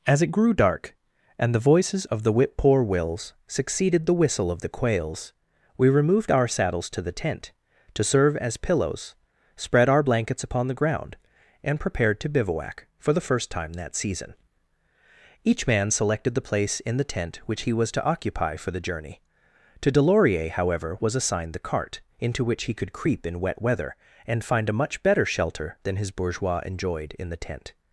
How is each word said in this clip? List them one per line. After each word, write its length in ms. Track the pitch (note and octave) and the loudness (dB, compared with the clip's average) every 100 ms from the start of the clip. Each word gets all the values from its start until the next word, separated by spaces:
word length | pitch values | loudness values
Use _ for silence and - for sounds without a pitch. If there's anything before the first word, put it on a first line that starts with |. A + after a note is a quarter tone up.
| - | 4
As 160 | C#3+ | 2
it 80 | D#3+ | 4
grew 240 | G3+ A#3 | 4 4
dark, 400 | G3 G2+ D#2+ - _ _ _ _ - | 6 4 2 -10 _ _ _ _ -2
and 160 | A#2+ | 0
the 140 | A#2 C3 | 2 6
voices 380 | E3 F#3 F#3+ | 6 4 -4
of 200 | - A2+ | -4 0
the 80 | A2 | 2
whip 240 | A2 C3+ | 4 2
poor 280 | - C#3 C3+ | 4 4 4
wills 500 | A2+ F2+ E2 E2+ - _ _ | 4 0 -2 -6 -10 _ _
succeeded 580 | - C3+ - F#3+ E3+ | -6 -4 0 2 2
the 80 | D#3+ | 2
whistle 360 | F3 D3+ - F2+ | 2 2 2 -2
of 120 | E2+ | -2
the 80 | - | -6
quails, 640 | - B2 G2 D#2 D#2+ - _ _ _ _ - | -2 0 0 -2 -8 -14 _ _ _ _ 2
we 120 | B2+ | 4
removed 420 | C#3 D3+ G3+ G#3+ | 6 4 2 2
our 160 | C#3 A#2+ | 2 2
saddles 420 | - F#2 F2 - | 0 0 0 -6
to 100 | - | -6
the 100 | F2 | -6
tent, 400 | - D#3+ - - _ _ _ _ | -6 -6 -6 -12 _ _ _ _
to 80 | - | -4
serve 340 | G#2+ C#3 D3 D3 | 2 4 4 2
as 180 | A#2+ | -6
pillows, 600 | - - E3 E2 - - _ _ _ _ - | -4 -2 0 0 -4 -12 _ _ _ _ -16
spread 320 | - B2 B2 | 2 4 6
our 120 | C#3+ | 4
blankets 420 | C#3+ A2+ A2 B2+ | 4 0 0 -6
upon 260 | - B2+ B2+ | -4 -2 -2
the 60 | |
ground, 420 | B2 D3+ A2+ - - _ _ _ _ | 0 -2 -2 -8 -16 _ _ _ _
and 160 | - D3 | -4 -2
prepared 400 | F#3+ - A2 G#2 | -4 0 0 0
to 80 | D3+ | 0
bivouac 580 | D3 G2+ D#2+ C#2+ - _ _ | 0 0 -4 -6 -14 _ _
for 140 | - | 0
the 100 | E3 | 0
first 300 | - B2+ - | 0 -2 -2
time 220 | F2+ D#2+ | -8 -8
that 220 | E2+ D#2 | -10 -10
season. 400 | - G#2+ F2+ - - _ _ _ _ _ _ _ _ - _ | -6 -4 -6 -8 -16 _ _ _ _ _ _ _ _ -20 _
Each 240 | B2 B2 - | 0 0 2
man 240 | G#2+ G2+ | 2 2
selected 420 | - G#2+ G#2+ C3 | 0 0 0 0
the 140 | A#2+ - | -2 -2
place 320 | G#2 G2+ - | -2 0 -4
in 140 | - | -4
the 140 | A#2+ C#3+ | -2 -2
tent 320 | - E2+ - | -4 -6 -8
which 180 | - G#2+ | -8 -4
he 100 | - | -2
was 180 | A2+ A2+ | 0 0
to 120 | - | 0
occupy 520 | C#3+ E3+ G#2 - E2 | -2 -2 -4 -2 -4
for 160 | D#2 - | -4 -6
the 100 | F2+ | -6
journey. 400 | F2 E2 D2+ - _ _ _ _ _ - | -6 -8 -10 -18 _ _ _ _ _ -2
To 100 | D3 | 2
Delorier, 580 | C#3 D3 G#3 E3 F2 D#2+ | 4 6 6 4 2 -2
however, 480 | - F2+ E2+ D#2+ F#2 | 0 0 0 -4 -2
was 140 | A2 | -2
assigned 360 | B2+ - F2+ E2 | 0 -2 -4 -6
the 80 | F2 | -10
cart, 400 | - B2 - - _ _ | -4 -4 -4 -12 _ _
into 260 | A#2 A#2 | -4 -2
which 200 | A#2 A#2 | -2 -2
he 80 | - | -4
could 200 | A2 F#2+ | -4 -6
creep 320 | - E3+ B2 | -2 -2 -2
in 160 | E2+ F2 | -4 -4
wet 200 | F#2 - | -4 -2
weather, 360 | A#2 A#2 C#2+ - _ _ | -2 -2 -4 -10 _ _
and 200 | - A#2 | -4 -4
find 240 | - A#2 A2 | 0 0 0
a 100 | G#2+ | 0
much 240 | D3 - | -2 0
better 220 | F#3+ G3+ | 2 2
shelter 520 | G#2+ - E2 - D#2 - | 2 0 -2 -2 -10 -6
than 140 | G2 F#2+ | -4 -4
his 140 | G2+ | -4
bourgeois 500 | - F2+ F2 F#2+ F2 | -4 -4 -2 -2 -2
enjoyed 520 | - F#2 F#2 D#2+ D2+ - | -4 -4 -4 -4 -8 -10
in 100 | F2 | -10
the 80 | E2 | -8
tent. 360 | - C#2+ - _ _ | -10 -12 -14 _ _